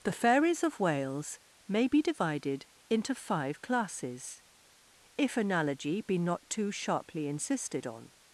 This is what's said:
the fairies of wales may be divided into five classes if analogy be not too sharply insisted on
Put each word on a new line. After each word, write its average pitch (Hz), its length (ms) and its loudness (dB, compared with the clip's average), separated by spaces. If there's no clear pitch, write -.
the 202 80 0
fairies 294 540 4
of 311 160 -2
wales 143 600 0
may 220 180 2
be 294 160 4
divided 151 640 -2
into 226 240 2
five 151 460 -2
classes 165 840 -4
if 277 180 0
analogy 170 640 2
be 190 180 0
not 175 320 0
too 208 220 -2
sharply 156 560 -2
insisted 147 580 -4
on 117 260 -10